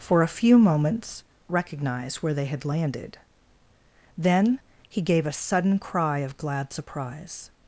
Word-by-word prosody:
For 170 Hz, -3 st, +4 dB
a 165 Hz, 0 st, -3 dB
few 240 Hz, +1 st, +8 dB
moments 200 Hz, 0 st, +3 dB, 0.3 s
Recognize 145 Hz, -7 st, -4 dB
where 160 Hz, -2 st, -1 dB
they 140 Hz, -1 st, -2 dB
had 145 Hz, 0 st, -6 dB
landed. 145 Hz, -3 st, -4 dB, 1.0 s
Then 190 Hz, +9 st, +3 dB, 0.3 s
he 215 Hz, -, -4 dB
gave 165 Hz, -3 st, +2 dB
a 150 Hz, -, -2 dB
sudden 190 Hz, +5 st, +1 dB
cry 160 Hz, -7 st, -1 dB
of 140 Hz, -1 st, -6 dB
glad 140 Hz, -3 st, -5 dB
surprise. 150 Hz, +2 st, -10 dB
160 Hz, 140 wpm, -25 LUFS, 145-180 Hz, 1.0 s, few